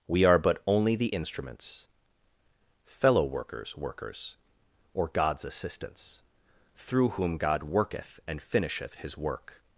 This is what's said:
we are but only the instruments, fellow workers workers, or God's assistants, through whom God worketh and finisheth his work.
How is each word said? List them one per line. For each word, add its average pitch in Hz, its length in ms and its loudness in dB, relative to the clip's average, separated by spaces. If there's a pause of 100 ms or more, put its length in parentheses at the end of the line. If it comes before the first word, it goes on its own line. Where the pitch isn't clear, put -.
we 90 180 4
are 90 140 10
but 82 280 4
only 107 280 4
the 113 120 -2
instruments, - 800 -8 (960)
fellow 120 380 4
workers 65 540 -8
workers, 58 600 -10 (560)
or 85 200 -2
God's 78 320 0
assistants, - 800 -10 (520)
through 127 340 2
whom 90 280 0
God 76 260 0
worketh 90 640 -2
and 78 140 -6
finisheth - 540 -2
his - 220 -12
work. - 440 -8 (160)